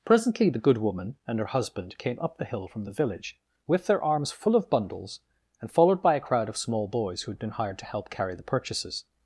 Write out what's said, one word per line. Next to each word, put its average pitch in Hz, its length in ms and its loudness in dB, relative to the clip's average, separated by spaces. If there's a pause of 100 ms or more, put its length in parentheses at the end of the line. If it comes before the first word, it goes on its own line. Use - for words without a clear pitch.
Presently 226 460 4
the 120 100 0
good 123 200 6
woman 101 380 -2 (100)
and 117 100 -2
her 110 80 0
husband 101 540 -4
came 123 200 -4
up - 180 -4
the - 80 -4
hill 95 220 -6
from 104 180 -8
the 98 80 -10
village 104 460 -4 (280)
with 180 180 0
their 202 180 2
arms 151 280 0
full - 240 0
of 220 140 2
bundles 98 500 -2 (420)
and 113 100 -10
followed 180 300 6
by 165 140 4
a 135 60 -2
crowd 110 280 0
of 107 80 -8
small 110 300 -2
boys 95 360 -4
who - 80 -8
had 98 80 -10
been 110 120 -6
hired 101 280 -4
to - 60 -14
help - 240 -8
carry 92 260 -4
the 87 80 -16
purchases. - 640 -4 (200)